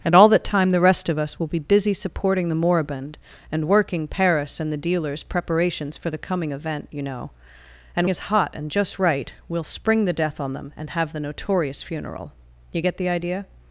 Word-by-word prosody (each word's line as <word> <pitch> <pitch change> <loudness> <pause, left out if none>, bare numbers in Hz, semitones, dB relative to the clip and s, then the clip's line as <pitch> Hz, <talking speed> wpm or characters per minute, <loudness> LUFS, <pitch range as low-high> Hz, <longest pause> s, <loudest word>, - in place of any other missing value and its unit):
And 170 +1 +3
all 205 +4 +12
that 215 - +5
time 190 -2 +3
the 180 -1 +3
rest 185 -1 +5
of 155 -2 0
us 150 0 -2
will 165 - -2
be 165 +2 -2
busy 200 +6 +3
supporting 190 -1 -1
the 160 - 0
moribund, 150 -4 0 0.3
and 155 0 -2
working 190 -5 +3
Paris 170 -5 +1
and 155 -1 -3
the 150 - -3
dealers 155 -2 -2
preparations 165 -4 -1
for 170 - -4
the 155 - -6
coming 175 -3 -4
event, 150 +2 -6
you 145 -2 -7
know; 135 -3 -7 0.7
and 175 +1 +2
is 185 +1 -2
hot 215 -1 +3
and 150 -1 -8
just 205 -1 0
right, 155 -9 +1 0.2
we'll 170 0 -2
spring 220 +6 +1
the 175 - 0
death 155 -2 -2
on 135 -1 -4
them 140 +1 -10
and 155 -1 -9
have 165 -2 -1
the 155 - -6
notorious 150 0 -1
funeral. 160 -2 -8 0.4
You - - -2
get 180 +1 0
the 180 -1 -1
idea?" 175 +3 -2
165 Hz, 210 wpm, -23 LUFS, 150-185 Hz, 0.7 s, all